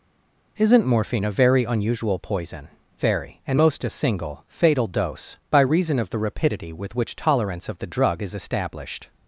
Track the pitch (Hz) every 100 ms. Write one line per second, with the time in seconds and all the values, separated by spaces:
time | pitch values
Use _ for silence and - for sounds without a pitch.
0 | _ _ _ _ _ - 214 240 127 117
1 | - 113 104 101 127 131 113 117 104 117
2 | 110 92 - 95 82 78 71 _ _ _
3 | 120 95 - - - 135 160 - 120 -
4 | 135 98 78 73 _ - 165 135 110 104
5 | 87 65 - - _ 147 131 165 160 135
6 | 107 113 104 - 156 110 85 80 98 120
7 | 117 - - 135 104 87 - 101 92 123
8 | 127 85 98 98 - 110 90 78 67 -
9 | - _